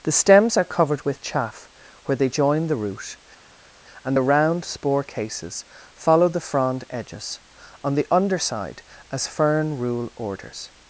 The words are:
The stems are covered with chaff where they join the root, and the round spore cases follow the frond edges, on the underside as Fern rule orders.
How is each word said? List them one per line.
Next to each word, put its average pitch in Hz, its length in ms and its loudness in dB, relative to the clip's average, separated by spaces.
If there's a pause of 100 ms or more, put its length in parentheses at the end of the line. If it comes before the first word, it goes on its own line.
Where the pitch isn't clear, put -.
The - 80 -2
stems 202 460 6
are 180 80 2
covered 147 400 0
with 139 160 -2
chaff - 480 -6 (360)
where 139 100 0
they 131 140 2
join 147 400 2
the 156 100 0
root, 104 400 -6 (880)
and 135 140 0
the 135 60 4
round 156 420 2
spore 139 400 -2
cases - 640 -8 (280)
follow 170 360 4
the 170 100 -2
frond 131 500 -2
edges, - 520 -12 (420)
on 139 120 -2
the 147 140 0
underside 170 720 -2 (300)
as 135 160 -6
Fern 156 500 0
rule 120 400 -4
orders. - 540 -10 (200)